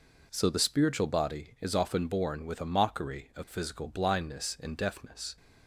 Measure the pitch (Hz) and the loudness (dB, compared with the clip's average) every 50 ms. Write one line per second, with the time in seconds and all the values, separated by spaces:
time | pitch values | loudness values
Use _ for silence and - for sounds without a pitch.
0 | _ - _ - - _ - - - 92 - - - - - 147 151 156 139 - | _ -20 _ -20 -20 _ -2 2 2 4 4 4 2 2 4 4 4 4 4 0
1 | 98 78 82 82 76 73 78 73 76 - - _ - 92 87 92 87 - - 90 | 0 2 2 0 0 0 -2 -6 -10 -12 -12 _ -6 0 2 2 2 4 2 0
2 | 87 82 98 95 92 80 76 76 80 80 82 - 87 82 87 95 104 107 - - | 0 2 0 0 0 0 -2 -4 -6 -6 -6 -6 -4 0 4 4 4 4 2 -6
3 | - - 67 - - - _ - - - - 92 85 78 - - 78 80 - 95 | -6 -6 -6 -10 -12 -12 _ -14 -12 -8 -6 -6 -6 -4 -6 -8 -10 -6 -2 0
4 | 92 92 95 92 82 78 71 69 - - - - - 80 78 - 101 95 - - | 2 2 2 2 0 -6 -8 -6 -6 -6 -6 -6 -8 -8 -4 -2 -2 -4 -4 -6
5 | - - - - - - - - - - - - - | -18 -18 -14 -12 -12 -12 -12 -14 -20 -20 -20 -20 -20